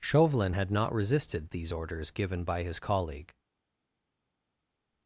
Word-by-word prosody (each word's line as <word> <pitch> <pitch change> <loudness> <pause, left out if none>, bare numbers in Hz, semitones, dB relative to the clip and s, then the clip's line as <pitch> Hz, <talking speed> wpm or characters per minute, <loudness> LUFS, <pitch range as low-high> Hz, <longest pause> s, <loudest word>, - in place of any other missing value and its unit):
Chauvelin 140 - +5
had 100 +2 -1
not 110 +3 +2
resisted 105 - +1
these 85 -1 -5
orders 80 -1 -5
given 90 -1 -3
by 85 -1 -2
his 85 -1 -2
colleague. 85 -8 -3
90 Hz, 120 wpm, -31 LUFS, 85-105 Hz, -, Chauvelin